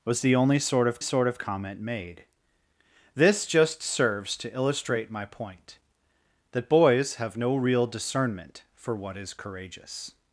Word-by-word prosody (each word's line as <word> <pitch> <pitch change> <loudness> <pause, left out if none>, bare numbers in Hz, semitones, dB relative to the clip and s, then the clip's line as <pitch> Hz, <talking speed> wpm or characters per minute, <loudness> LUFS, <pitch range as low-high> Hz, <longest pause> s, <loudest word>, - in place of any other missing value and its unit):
was 120 +1 -1
the 130 -1 +4
only 135 +3 +4
sort 130 -3 +2
of 120 0 -3
sort 125 -2 +1
of 125 0 -3
comment 100 0 -8
made. 100 -7 -9 0.9
This 200 +8 +5
just 160 0 +3
serves 100 0 -1
to 120 +1 -11
illustrate 130 -4 -2
my 105 -2 -8
point, 100 -5 -15 0.7
that 125 -1 -5
boys 140 -4 +5
have 115 -2 -7
no 125 +3 -1
real 125 -2 +2
discernment 115 -4 -5
for 115 - -6
what 100 -2 -10
is 95 -2 -11
courageous. 95 -2 -12
120 Hz, 150 wpm, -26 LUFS, 100-130 Hz, 0.9 s, This